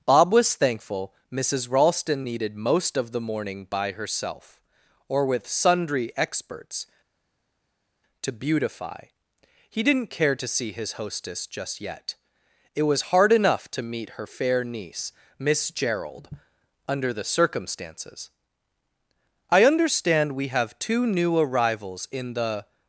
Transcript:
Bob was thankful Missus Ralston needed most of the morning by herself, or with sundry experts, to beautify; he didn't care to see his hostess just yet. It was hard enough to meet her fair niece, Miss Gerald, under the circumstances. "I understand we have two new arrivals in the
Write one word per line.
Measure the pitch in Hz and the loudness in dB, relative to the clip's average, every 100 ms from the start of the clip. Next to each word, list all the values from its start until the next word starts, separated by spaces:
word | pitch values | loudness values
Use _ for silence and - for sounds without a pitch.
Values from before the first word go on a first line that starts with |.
Bob | - 143 175 | 6 6 8
was | 226 226 | 6 4
thankful | - 135 110 - 98 98 _ _ | 2 0 0 -6 -6 -6 _ _
Missus | 127 127 135 123 | -4 -2 -2 0
Ralston | 131 156 165 - 139 | 4 4 2 -4 -4
needed | 127 117 107 | -4 -4 -4
most | 104 113 165 - 139 | -2 0 2 0 -4
of | 117 | -4
the | 120 | -6
morning | 113 107 104 98 95 | -4 -4 -4 -8 -6
by | 98 101 | -4 -4
herself, | 95 104 - 98 76 - _ _ _ _ _ _ | -6 -8 -6 -6 -8 -16 _ _ _ _ _ _
or | 135 | 0
with | 135 123 - | 0 0 -2
sundry | - 180 180 165 139 113 | 0 2 2 0 -2 -4
experts, | - 151 - - - - - - _ _ _ _ _ _ _ _ _ _ _ _ _ | -4 -4 -6 -10 -16 -12 -12 -12 _ _ _ _ _ _ _ _ _ _ _ _ _
to | - | -10
beautify; | 113 135 156 120 - 82 - - _ _ _ _ _ _ | -6 -2 0 0 -4 -12 -12 -18 _ _ _ _ _ _
he | 214 | 0
didn't | 226 269 226 | 2 2 -2
care | - 151 139 | 0 2 2
to | 127 | -4
see | - 113 | -4 -6
his | 107 107 | -6 -8
hostess | - 107 - - 87 - | -6 -8 -8 -10 -10 -10
just | - 92 - | -10 -10 -8
yet. | 101 78 - - _ _ _ _ _ - | -10 -10 -12 -16 _ _ _ _ _ 0
It | |
was | 151 139 - 180 | 2 2 4 6
hard | 208 | 6
enough | 226 196 123 - | 6 4 2 -4
to | - | -8
meet | 117 117 110 - | -6 -8 -8 -10
her | |
fair | 107 - 127 127 | -12 -4 0 0
niece, | 120 117 87 - - _ _ _ | 0 -8 -8 -10 -12 _ _ _
Miss | 139 151 - | 0 0 -2
Gerald, | - 123 104 78 69 - - _ _ _ _ - | -4 -2 -2 -6 -12 -16 -18 _ _ _ _ -6
under | 139 127 | -2 -2
the | 104 | -2
circumstances. | - - 170 120 90 - 85 82 - - - _ _ _ _ _ _ _ _ _ _ _ _ | -4 2 2 2 -8 -10 -12 -12 -16 -16 -20 _ _ _ _ _ _ _ _ _ _ _ _
"I | 185 | 6
understand | 240 320 330 - 180 156 151 | 6 6 2 0 2 2 2
we | 135 139 | -2 -2
have | 127 117 - | -2 -2 -6
two | - 233 247 | -2 0 2
new | 180 170 165 | 2 2 2
arrivals | 147 127 117 110 98 92 - | 2 2 2 0 -6 -10 -8
in | 131 127 | -8 -6
the | 120 113 104 101 _ | -4 -2 -4 -10 _